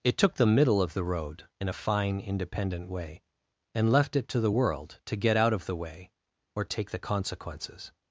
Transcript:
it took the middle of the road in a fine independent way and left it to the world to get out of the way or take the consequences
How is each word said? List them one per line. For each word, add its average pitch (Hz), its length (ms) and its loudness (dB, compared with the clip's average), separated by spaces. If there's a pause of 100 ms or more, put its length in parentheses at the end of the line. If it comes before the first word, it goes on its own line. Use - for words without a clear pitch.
it 127 140 0
took - 180 4
the 113 120 6
middle 110 340 6
of 87 140 0
the 95 80 0
road 80 440 -4 (120)
in 98 100 -2
a 92 60 -2
fine 101 480 0
independent 92 680 -4
way 85 340 -8 (520)
and 113 180 4
left 143 240 2
it 127 140 0
to 123 100 0
the 110 120 2
world 90 560 -2
to - 100 -4
get 110 220 2
out 113 160 4
of 104 120 -4
the 92 100 -4
way 82 360 -10 (440)
or 101 80 -2
take - 280 -6
the - 80 -6
consequences - 920 -6 (200)